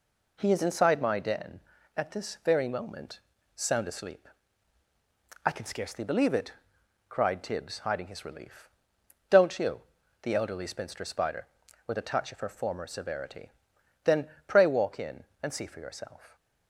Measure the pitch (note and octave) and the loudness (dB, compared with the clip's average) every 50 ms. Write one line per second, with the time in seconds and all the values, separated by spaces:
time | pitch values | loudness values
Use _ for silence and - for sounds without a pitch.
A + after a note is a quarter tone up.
0 | _ _ _ _ _ _ _ - - G3 G3 E3+ E3 F3 E3+ - F3+ E3 D#3+ D3 | _ _ _ _ _ _ _ 0 4 4 4 4 2 -2 4 6 6 6 6 4
1 | C3+ A2+ G#2+ G#2 - G#2+ G#2 - - - F2 F2+ _ _ _ _ _ _ _ - | 2 0 0 0 0 -2 -2 -2 -4 -12 -16 -18 _ _ _ _ _ _ _ -6
2 | D#3 D#3 - G#3 G3 - - - _ E3+ E3 D3+ C3 B2 B2 B2 A3+ G3 - E2+ | -6 -4 -8 -8 -8 -8 -12 -4 _ 4 4 4 4 0 -4 -4 -6 -8 -10 -12
3 | C#2 - - - _ _ _ _ _ _ _ - - - C3+ A#2 G#2 E2+ - - | -14 -14 -18 -20 _ _ _ _ _ _ _ -8 -2 0 0 0 0 -2 -8 -8
4 | - F2+ - - _ - _ _ _ _ _ _ _ _ _ _ _ _ _ _ | -10 -12 -12 -14 _ -20 _ _ _ _ _ _ _ _ _ _ _ _ _ _
5 | _ _ _ _ _ _ - - _ D3 - - G#2+ - - - G2 - - - | _ _ _ _ _ _ -20 -4 _ -4 -4 -2 -12 -10 -8 -8 -8 -8 -8 -10
6 | A2 G2+ D3 A3+ C#4+ B3 C#3+ G2+ - - - - _ _ _ _ _ _ _ _ | -6 -2 0 0 2 2 0 -2 -4 -6 -18 -20 _ _ _ _ _ _ _ _
7 | _ _ - - A2+ F#2 F#2+ F#2 - - A#2 D#2+ C2+ D2+ - - - A2 G#2 F2+ | _ _ -2 0 2 2 0 -2 -6 -6 -6 -6 -6 -8 -14 -8 -4 -4 -4 -4
8 | F2+ F#2 G2+ - - D2 C#2+ - - - - - - _ _ _ _ _ _ _ | -4 -12 -14 -14 -14 -14 -14 -14 -18 -18 -20 -20 -20 _ _ _ _ _ _ _
9 | _ _ - _ _ _ F#3+ F#3+ F3+ E3 - - E3 G#2+ C#2 A#1 - _ _ _ | _ _ -20 _ _ _ 10 10 10 8 2 -2 -2 -2 -2 -4 -14 _ _ _
10 | _ _ _ _ - A#2 G#2+ G#2 A2 G2 G2 F2+ F#2 F2 - - G2 E2+ - - | _ _ _ _ -2 0 2 2 2 0 -4 -6 -6 -6 -6 -8 -8 -10 -8 -10
11 | - - - - F2 D#2 D#2 - - _ _ _ _ - - _ _ - A2+ G#2 | -10 -6 -2 -2 -2 -2 -2 -6 -12 _ _ _ _ -20 -20 _ _ -6 -6 -6
12 | - - - B2+ - - - - - G2+ - - - G#2+ F2 F2+ E2+ - - G#2 | -4 -2 -2 -2 -2 -4 -10 -10 -10 -10 -8 -6 -6 -6 -4 -6 -10 -10 -10 -10
13 | F2+ F2 D#2 C#2 C2+ - - - - - _ _ _ _ _ _ _ _ _ _ | -8 -6 -6 -6 -8 -10 -12 -16 -18 -18 _ _ _ _ _ _ _ _ _ _
14 | _ - D#3 D3+ C#3 D3 - - _ - - G3+ F#3+ D#3+ C3+ A#2+ G#2 G2 - - | _ 2 2 2 0 -6 -16 -20 _ 6 8 8 8 8 6 2 0 0 -2 -8
15 | G2+ D2+ C2 C2 - _ _ _ - D3 - - A2 - - - D2+ B1+ - - | -10 -10 -10 -14 -20 _ _ _ -8 -8 -6 -8 -10 -10 -10 -14 -14 -12 -12 -12
16 | - - - - - - - _ _ _ _ _ _ | -14 -14 -16 -20 -20 -20 -20 _ _ _ _ _ _